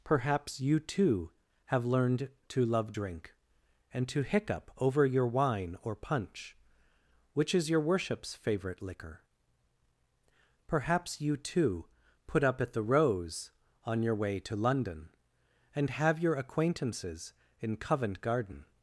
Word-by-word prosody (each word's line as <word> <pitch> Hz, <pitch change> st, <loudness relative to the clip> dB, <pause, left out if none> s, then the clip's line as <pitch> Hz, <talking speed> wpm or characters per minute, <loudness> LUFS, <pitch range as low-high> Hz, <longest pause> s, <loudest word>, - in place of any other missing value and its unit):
"Perhaps 145 Hz, -1 st, +1 dB
you 145 Hz, +4 st, +3 dB
too 140 Hz, -, +1 dB, 0.3 s
have 130 Hz, -2 st, +1 dB
learned 125 Hz, +1 st, +2 dB, 0.2 s
to 130 Hz, -2 st, +2 dB
love 115 Hz, -2 st, 0 dB
drink, 100 Hz, -6 st, -8 dB, 0.6 s
and 125 Hz, 0 st, -1 dB
to 145 Hz, +1 st, 0 dB
hiccup 210 Hz, +9 st, -1 dB
over 135 Hz, +3 st, +4 dB
your 130 Hz, -1 st, +3 dB
wine 115 Hz, -9 st, +1 dB
or 110 Hz, -2 st, -4 dB
punch; -, -, -5 dB, 0.8 s
which 150 Hz, +1 st, +2 dB
is 175 Hz, -4 st, +3 dB
your 160 Hz, -1 st, +5 dB
worship's 175 Hz, +4 st, 0 dB
favorite 95 Hz, -4 st, -3 dB
liquor? 90 Hz, -4 st, -12 dB, 1.4 s
Perhaps 175 Hz, -1 st, 0 dB
you 150 Hz, 0 st, +1 dB
too 95 Hz, -, 0 dB, 0.4 s
put 160 Hz, -2 st, +2 dB
up 130 Hz, -1 st, +3 dB
at 120 Hz, -1 st, -1 dB
the 110 Hz, -, -1 dB
'Rose' 105 Hz, -, +2 dB, 0.3 s
on 115 Hz, -1 st, 0 dB
your 115 Hz, -1 st, +2 dB
way 100 Hz, -2 st, -1 dB
to 110 Hz, -, -7 dB
London, 105 Hz, -8 st, 0 dB, 0.7 s
and 145 Hz, -2 st, +1 dB
have 160 Hz, +4 st, +3 dB
your 165 Hz, -2 st, +3 dB
acquaintances 135 Hz, -, -2 dB, 0.3 s
in 110 Hz, -2 st, -4 dB
Covent 115 Hz, -, -1 dB
Garden. 115 Hz, -, -3 dB
125 Hz, 135 wpm, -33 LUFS, 105-150 Hz, 1.4 s, your